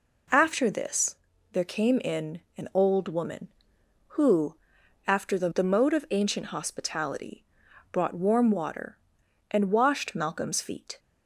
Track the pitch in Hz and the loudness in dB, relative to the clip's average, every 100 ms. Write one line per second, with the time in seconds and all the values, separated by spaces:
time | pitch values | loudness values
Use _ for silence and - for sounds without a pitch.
0 | _ _ _ 269 320 - 233 - - - | _ _ _ 2 2 2 -2 -2 -6 -4
1 | - - _ _ _ 185 180 - 226 262 | -4 -6 _ _ _ -4 -4 0 2 2
2 | - 160 156 165 _ - - 190 196 190 | 0 -4 -6 -12 _ -14 -2 2 4 2
3 | 180 165 151 - - _ _ _ _ _ | 0 -6 -6 -10 -14 _ _ _ _ _
4 | _ - 285 175 151 - _ _ _ _ | _ 2 4 4 2 -6 _ _ _ _
5 | - 196 - 190 175 165 185 196 277 311 | -2 -2 0 -2 0 0 2 4 2 0
6 | - 196 208 - - 165 - - - 165 | -2 -2 0 -4 -6 -8 -8 -10 -8 -6
7 | 147 143 - - _ _ _ - _ 180 | -6 -6 -12 -16 _ _ _ -20 _ -2
8 | 170 175 190 233 240 190 156 - - - | -2 0 2 4 4 2 -2 -8 -12 -16
9 | _ _ _ _ _ 208 196 214 269 277 | _ _ _ _ _ 0 2 4 4 2
10 | - 180 156 - 147 160 - - - - | -4 -4 -4 -4 -4 -4 -6 -12 -12 -20
11 | _ _ | _ _